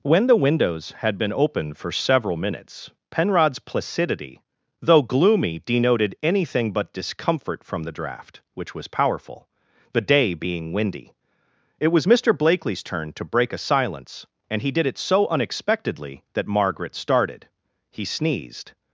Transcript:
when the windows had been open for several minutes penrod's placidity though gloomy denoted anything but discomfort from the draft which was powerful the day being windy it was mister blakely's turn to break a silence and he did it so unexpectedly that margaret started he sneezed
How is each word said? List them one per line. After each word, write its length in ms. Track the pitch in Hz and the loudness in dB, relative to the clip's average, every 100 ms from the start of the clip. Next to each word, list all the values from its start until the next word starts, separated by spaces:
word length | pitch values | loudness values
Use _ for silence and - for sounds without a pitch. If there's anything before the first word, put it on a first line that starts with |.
when 220 | 139 170 | 4 4
the 100 | 254 | 6
windows 600 | 226 139 160 98 82 - - | 4 4 4 2 0 -10 -4
had 200 | 110 101 | -4 0
been 120 | 104 | -2
open 440 | 90 147 - 76 | 0 0 0 -6
for 160 | 73 87 | -6 -6
several 440 | - - 131 107 | -4 2 2 2
minutes 540 | 85 98 69 - - - _ _ | -4 -4 -6 -12 -20 -20 _ _
penrod's 480 | - 190 185 156 131 | -2 2 2 2 0
placidity 840 | - 110 - - 170 92 67 - _ _ _ _ | -6 -6 -4 -4 -2 -4 -8 -16 _ _ _ _
though 220 | - 160 | 4 4
gloomy 580 | 120 131 185 214 98 82 | 6 2 4 4 0 -4
denoted 520 | - 120 123 117 107 - | -2 2 4 2 0 0
anything 500 | 151 196 156 127 113 | 0 0 0 0 0
but 180 | 95 95 | -2 -4
discomfort 720 | - - - - 160 - 78 | -8 -8 -4 -2 -2 -4 -8
from 200 | - 92 | -6 -6
the 80 | 80 | -6
draft 500 | 76 73 60 - - _ | -8 -10 -10 -16 -20 _
which 180 | - 90 | -12 -10
was 140 | 80 - | -10 -8
powerful 600 | - 139 85 - 60 _ _ _ _ _ | -2 0 -2 -8 -18 _ _ _ _ _
the 80 | 120 | -2
day 320 | 98 143 113 | 2 2 2
being 400 | 82 92 87 80 | -2 -4 -4 -4
windy 400 | 95 107 76 55 _ _ _ _ _ _ _ | -2 -2 -4 -16 _ _ _ _ _ _ _
it 100 | 156 | 2
was 180 | 165 165 | 2 4
mister 260 | 233 - | 4 4
blakely's 500 | 165 156 180 120 92 | 2 2 2 -2 -4
turn 300 | - 87 78 | -4 -6 -6
to 120 | - 80 | -8 -2
break 260 | 117 123 | 0 0
a 60 | 90 | -4
silence 680 | - 139 120 73 65 - - _ _ | 0 0 0 -6 -14 -20 -20 _ _
and 120 | 107 | -4
he 100 | 135 | -2
did 140 | 135 147 | 0 -2
it 120 | - | -4
so 300 | - 190 208 | 0 2 2
unexpectedly 960 | 156 113 - - 226 - 73 71 69 _ | 0 -2 -4 -2 -2 -2 -6 -10 -12 _
that 160 | 107 98 | -6 0
margaret 480 | 104 98 90 85 - | 2 2 0 -8 -8
started 520 | - 127 104 60 - _ _ _ _ | 0 0 0 -6 -20 _ _ _ _
he 140 | - 101 | -10 -8
sneezed 680 | - 160 107 64 57 - _ _ | -2 -2 -2 -6 -16 -20 _ _